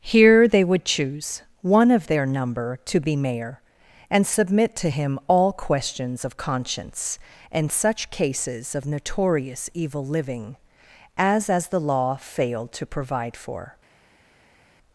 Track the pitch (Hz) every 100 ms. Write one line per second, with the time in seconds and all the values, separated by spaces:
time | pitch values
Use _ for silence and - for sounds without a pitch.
0 | - 220 220 226 233 202 180 185 - -
1 | 135 147 - - - _ 180 208 240 240
2 | 156 156 135 135 123 120 120 127 - 220
3 | 147 147 135 120 117 131 _ _ _ _
4 | _ 202 196 - 190 208 226 - 170 139
5 | 143 135 - 180 190 190 - 143 - -
6 | 123 123 131 - - 127 123 - - -
7 | - - - - - - 151 - 214 220
8 | - - 151 135 - 120 123 147 143 147
9 | - - 190 156 131 127 - 175 160 147
10 | 135 160 135 120 107 127 _ _ _ -
11 | - - 190 214 208 180 170 185 147 135
12 | 127 135 - - 127 117 117 - - -
13 | 131 131 117 - - 107 92 - _ _
14 | _ _ _ _ _ _ _ _ _